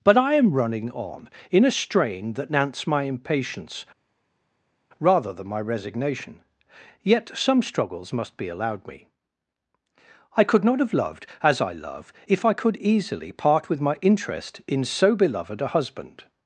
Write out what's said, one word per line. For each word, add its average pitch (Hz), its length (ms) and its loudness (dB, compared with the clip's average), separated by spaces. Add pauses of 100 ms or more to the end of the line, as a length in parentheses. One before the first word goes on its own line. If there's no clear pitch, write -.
But 208 140 8
I 262 160 2
am 262 180 6
running 113 400 0
on 85 380 -10 (220)
in 190 120 6
a 269 80 4
strain 110 640 -2
that 135 180 -6
nants 143 360 0
my 147 160 0
impatience, 127 840 -6 (1120)
rather 151 340 2
than 92 140 -10
my 107 140 -4
resignation; 110 800 -6 (640)
yet 226 340 2
some 262 260 2
struggles 92 480 -6
must 117 260 -6
be 95 120 -6
allowed 101 360 -6
me: 69 220 -18 (1300)
I 220 80 4
could 202 220 4
not 254 160 2
have 247 120 0
loved, 90 320 -2 (160)
as 147 200 2
I 95 100 0
love, 76 400 -12 (160)
if 196 200 2
I 208 80 4
could 220 220 0
easily 175 540 -2
part 151 380 2
with 156 100 -2
my 147 220 0
interest 185 680 0
in 135 180 -2
so 202 300 2
beloved 107 460 -2
a 135 60 -4
husband. 101 580 -6 (200)